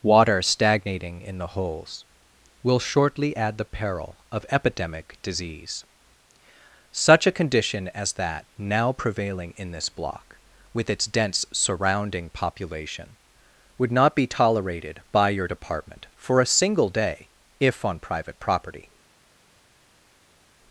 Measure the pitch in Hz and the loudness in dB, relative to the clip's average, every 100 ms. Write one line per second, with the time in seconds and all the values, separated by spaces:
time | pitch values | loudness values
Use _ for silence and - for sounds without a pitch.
0 | 107 107 113 98 92 - 107 107 101 92 | 8 8 8 4 0 2 2 2 -2 -8
1 | 87 87 98 95 87 98 92 80 - - | -8 -12 -12 -10 -6 -4 -4 -6 -12 -18
2 | - _ _ _ _ _ 127 123 - 147 | -18 _ _ _ _ _ 0 0 2 2
3 | 143 - 147 117 107 110 110 - 104 87 | 2 0 -6 -2 -4 -4 -8 -6 -6 -6
4 | 82 - _ 110 - 139 120 - 85 80 | -10 -16 _ -8 -2 0 0 -2 -8 -8
5 | - - - 87 87 78 80 - - _ | -14 -10 -8 -6 -8 -12 -12 -14 -14 _
6 | _ _ _ _ _ - - - _ - | _ _ _ _ _ -20 -20 -20 _ -2
7 | - 160 190 - 160 123 - 101 92 101 | 6 6 6 0 2 2 0 -6 -8 -6
8 | 101 - 87 80 - - 101 107 120 127 | -6 -4 -6 -6 -12 -10 -2 0 0 -2
9 | 120 101 101 92 85 - 92 85 - - | -4 -4 -6 -6 -10 -12 -12 -8 -8 -6
10 | 73 - _ - _ - - 117 113 101 | -8 -8 _ -20 _ -20 -8 -4 -2 -2
11 | - 117 107 - - - - 90 95 101 | 0 0 0 -2 -4 -2 -2 2 0 0
12 | 104 90 82 - 87 - 90 80 78 - | -2 -6 -10 -6 -6 -4 -10 -8 -10 -12
13 | - 104 _ _ _ _ _ - 123 123 | -16 -20 _ _ _ _ _ -4 0 4
14 | 147 - 127 - 117 113 95 85 80 78 | 4 4 -2 4 4 4 -2 -6 -10 -14
15 | - 104 101 101 90 87 - 78 - - | 0 4 4 2 -2 -6 -6 -8 -8 -20
16 | - _ - 127 127 - 185 202 104 104 | -20 _ 2 4 6 4 4 2 2 2
17 | 104 76 - _ _ _ 135 - 107 85 | -2 -4 -14 _ _ _ 0 2 -4 -4
18 | - 82 - - - 87 - - - _ | -6 -6 -6 -8 -2 -2 -2 -18 -20 _
19 | _ _ _ _ _ _ _ _ _ _ | _ _ _ _ _ _ _ _ _ _
20 | _ _ _ _ _ _ _ | _ _ _ _ _ _ _